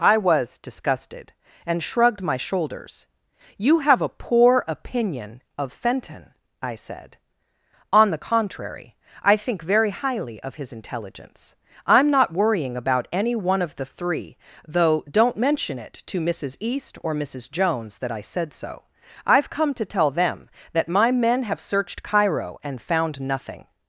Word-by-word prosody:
I 215 - +7
was 165 - +2
disgusted, - - -3 0.3
and 170 0 -2
shrugged 235 -3 +3
my 150 -6 0
shoulders. 160 +5 -4 0.5
"You 295 +11 +4
have 280 -4 +5
a - - -3
poor 245 +1 +5
opinion 135 - -5 0.2
of 140 -3 -4
Fenton," 245 - -4 0.3
I - - -5
said. - - -7 0.7
"On 215 0 +8
the 155 -4 -5
contrary, 225 -3 -3 0.3
I 205 +1 +7
think 210 -4 -5
very 210 +5 +3
highly 205 - -4
of 135 - -8
his 140 -4 -7
intelligence. 110 -2 -9 0.3
I'm 285 +4 +7
not 265 - +4
worrying 175 - +1
about 125 0 0
any 220 +7 0
one 190 -2 +1
of 175 -4 -3
the 135 - -5
three, 175 +5 -6 0.3
though 160 -1 +2
don't 225 +11 +3
mention 255 - +1
it 115 - -13
to 185 - -1
Missus 160 -5 -1
East 250 +5 -3
or 160 - -2
Missus 135 -4 -4
Jones 140 - -1
that 125 +1 -5
I 110 -2 -6
said 165 - -3
so. - - -6 0.4
I've 270 +2 +5
come 300 -2 0
to 225 - -2
tell 175 -7 +2
them 175 +4 -1 0.2
that 165 0 +1
my 210 +7 +4
men 245 0 +2
have 225 - -4
searched 200 -2 -1
Cairo 210 -4 +1
and 135 -4 -6
found 160 -1 -1
nothing. 135 0 -5
180 Hz, 160 wpm, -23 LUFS, 140-230 Hz, 0.7 s, On